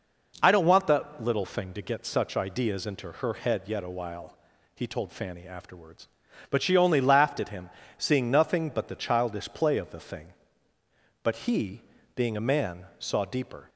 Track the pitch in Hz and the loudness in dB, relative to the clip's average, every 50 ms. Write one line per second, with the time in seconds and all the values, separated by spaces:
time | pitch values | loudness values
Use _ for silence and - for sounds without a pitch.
0 | _ _ _ _ _ _ _ - - 175 202 202 165 165 180 190 190 160 147 135 | _ _ _ _ _ _ _ 2 4 4 6 6 6 6 6 6 6 4 2 2
1 | - - - - 117 117 113 107 95 - - - 95 92 90 101 95 - 117 104 | 2 -6 -12 -6 -2 -2 0 0 -2 -4 -6 -6 -6 -6 -8 -10 -6 -6 -6 -6
2 | - - - 135 107 - - 110 98 98 90 113 123 110 98 98 - 110 98 - | -6 -2 -2 -2 -2 0 -2 -4 -4 -2 -4 -2 -2 0 -2 -2 -6 -8 -8 -8
3 | - 87 82 - - 120 104 - - 123 113 98 92 95 107 104 90 90 90 90 | -10 -12 -10 -6 -4 -4 -4 -2 0 0 -2 0 -2 -6 -6 -6 -6 -6 -8 -6
4 | 87 85 85 87 82 - _ _ _ _ _ _ _ _ _ - 123 113 - 123 | -6 -6 -8 -10 -12 -14 _ _ _ _ _ _ _ _ _ -8 -8 -6 -4 -6
5 | 104 87 - - 110 92 87 87 87 87 90 90 - - 92 87 82 80 87 - | -6 -6 -8 -8 -8 -8 -8 -12 -12 -12 -14 -14 -14 -14 -18 -18 -18 -20 -20 -20
6 | - _ _ _ _ _ - - - _ - 135 - - 185 180 180 180 170 139 | -20 _ _ _ _ _ -20 -20 -6 _ -2 0 2 4 4 6 6 6 4 4
7 | 127 131 139 139 147 151 - - 104 - 110 92 90 87 - - - - - - | 6 8 8 8 6 4 2 -6 -6 -6 -6 -12 -12 -14 -18 -20 -20 -20 -12 -10
8 | - - 151 135 123 117 127 147 160 - - 170 160 151 - - - - 95 - | 2 2 4 4 4 4 4 4 4 4 0 -2 -2 -2 -4 -4 -4 -4 -10 -10
9 | - - 123 117 123 117 101 101 - - - - 160 151 143 107 87 - - 80 | -2 0 2 2 2 0 -2 -6 -8 -10 -4 0 0 2 2 0 -2 -6 -12 -16
10 | - - - 80 78 87 - _ _ _ _ _ _ _ _ _ _ _ _ _ | -12 -12 -12 -12 -12 -18 -20 _ _ _ _ _ _ _ _ _ _ _ _ _
11 | _ _ _ _ _ 117 110 - - - 240 180 110 92 92 - - _ _ _ | _ _ _ _ _ -2 -2 0 -2 0 0 0 0 -4 -6 -14 -18 _ _ _
12 | _ _ _ - 120 117 110 104 110 123 143 151 120 90 87 87 90 - - _ | _ _ _ -2 -2 -2 0 -2 0 0 0 0 0 -2 -6 -10 -16 -20 -18 _
13 | - - - 110 98 - - - - - - 73 - - _ | -6 -2 0 -2 -2 -2 -4 -6 -6 -6 -12 -18 -18 -20 _